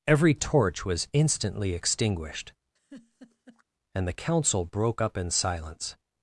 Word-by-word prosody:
Every 155 +1 +7
torch - - +1
was 85 -6 -2
instantly 125 - +1
extinguished, 85 -2 -2 1.4
and 95 -2 -3
the 90 - -6
Council 150 - +2
broke 110 +5 -1
up 110 -2 -2
in 90 -2 -5
silence. 85 -3 -2
100 Hz, 115 wpm, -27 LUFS, 90-135 Hz, 1.4 s, Every